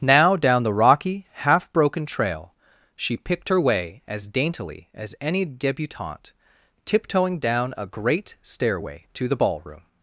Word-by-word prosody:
Now, 150 Hz, +8 st, +8 dB
down 125 Hz, -8 st, +3 dB
the 110 Hz, -2 st, 0 dB
rocky, 185 Hz, -, +4 dB
half 145 Hz, +5 st, +2 dB
broken 155 Hz, -1 st, +1 dB
trail 90 Hz, -, -4 dB, 0.4 s
she 120 Hz, -, -2 dB
picked 175 Hz, -, -5 dB
her 185 Hz, -1 st, +3 dB
way 90 Hz, -, 0 dB
as 105 Hz, -1 st, -6 dB
daintily 105 Hz, -, -3 dB
as 110 Hz, -1 st, -9 dB
any 180 Hz, +7 st, 0 dB
debutante 140 Hz, +1 st, -6 dB, 0.5 s
tiptoeing 185 Hz, -5 st, 0 dB
down 120 Hz, +2 st, -1 dB
a 105 Hz, -, -6 dB
great 120 Hz, -, -3 dB
stairway -, -, -4 dB
to -, -, -3 dB
the -, -, 0 dB
ballroom. -, -, -2 dB
140 Hz, 145 wpm, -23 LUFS, 110-175 Hz, 0.5 s, Now